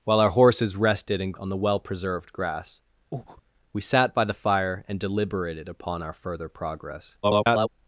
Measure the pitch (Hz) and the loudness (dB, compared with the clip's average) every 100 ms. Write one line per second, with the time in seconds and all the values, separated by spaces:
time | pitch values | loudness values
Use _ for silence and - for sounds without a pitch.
0 | - 107 107 92 123 120 110 95 110 104 | 2 4 4 8 6 6 -2 2 2 2
1 | - 98 95 90 95 95 104 101 - 92 | -2 -4 -4 -6 -6 -2 0 0 -4 -6
2 | 95 90 - - 87 78 - - _ _ | -4 -6 -8 -6 -6 -6 -10 -20 _ _
3 | _ 127 - - _ _ _ 104 - 131 | _ -14 -14 -20 _ _ _ -8 0 2
4 | 127 - 107 98 107 98 92 92 - 98 | 2 0 -2 0 0 0 0 -4 -8 -6
5 | 98 101 101 98 85 80 80 85 90 85 | -2 -2 -2 -2 -4 -8 -12 -10 -6 -6
6 | 80 - 92 82 80 - 80 78 73 73 | -8 -10 -10 -8 -10 -8 -8 -8 -12 -14
7 | - - 104 104 117 113 110 _ | -16 -2 2 4 4 2 2 _